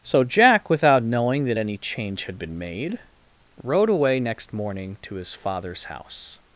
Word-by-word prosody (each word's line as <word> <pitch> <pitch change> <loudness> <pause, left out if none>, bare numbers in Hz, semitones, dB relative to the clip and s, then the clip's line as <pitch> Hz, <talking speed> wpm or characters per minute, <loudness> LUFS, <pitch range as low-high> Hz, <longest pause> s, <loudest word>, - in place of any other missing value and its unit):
So 130 - +4
Jack 215 - +6
without 145 -6 +5
knowing 120 +4 0
that 115 -3 -1
any 105 -2 -3
change 100 -1 -5
had 95 - -11
been 80 0 -10
made, 100 - -7 0.7
rode 210 +3 +2
away 135 -10 +2
next 115 -2 -5
morning 100 -2 -8
to 100 - -12
his 90 -2 -6
father's 90 -2 -6
house. - - -8
115 Hz, 165 wpm, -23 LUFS, 95-140 Hz, 0.7 s, Jack